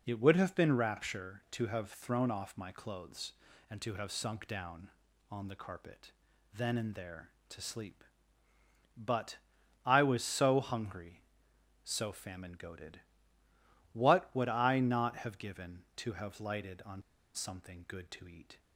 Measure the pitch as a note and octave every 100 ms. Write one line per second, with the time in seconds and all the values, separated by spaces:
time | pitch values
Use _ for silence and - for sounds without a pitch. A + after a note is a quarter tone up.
0 | - A#2 C3 F3 F#3 - D#3+ B2+ A2+ G2+
1 | - G#2 F#2 G2+ _ - A2+ A2+ G#2 -
2 | - B2 B2 G#2 F#2+ - F#2 - - F#2
3 | D#2+ - - _ - - _ G#2 A#2 G2+
4 | G2+ - A2+ G#2+ - G2+ F2 E2+ G2 _
5 | _ _ _ G2+ G2 F#2+ - F2+ - -
6 | - _ _ _ _ G#2 A#2+ A#2+ A2 G2+
7 | F2+ D#2+ D2 _ _ - - A2+ G2+ _
8 | - _ _ _ _ _ _ _ _ -
9 | A2 A#2 - - _ _ _ _ B2+ C3+
10 | C#3+ A#2+ - - C3+ C3+ C3 A#2+ G#2 F#2
11 | E2+ E2+ _ _ _ _ _ _ - -
12 | G#2+ - G#2 F#2 F#2 F2 E2+ E2 D#2 -
13 | _ _ _ _ _ _ _ _ _ A2+
14 | B2+ F#3 - C3 A#2+ A#2 B2 C3 B2+ A#2+
15 | A#2 G#2+ A#2+ G2+ G#2 F#2 F2+ F2+ - -
16 | A#2+ F#2 G#2 - G#2+ G#2 G2+ F2+ - F#2+
17 | - _ _ - - F#2 - F2+ F2 F#2+
18 | F2+ - F2+ E2+ - - _